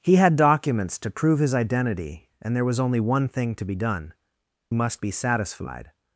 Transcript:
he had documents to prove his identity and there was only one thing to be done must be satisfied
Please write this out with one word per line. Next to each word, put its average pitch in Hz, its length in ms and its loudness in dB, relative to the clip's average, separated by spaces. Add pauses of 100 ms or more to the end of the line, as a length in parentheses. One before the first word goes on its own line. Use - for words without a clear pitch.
he 180 120 6
had 180 200 6
documents 143 600 2
to 107 140 -6
prove 156 260 2
his 143 160 2
identity 113 760 -2 (100)
and 113 140 -2
there 123 100 0
was 123 140 0
only 123 200 0
one 127 280 0
thing 120 260 -4
to 104 120 -6
be 98 100 -4
done 92 400 -4 (560)
must 117 320 -2
be 107 80 -4
satisfied 95 840 -6 (240)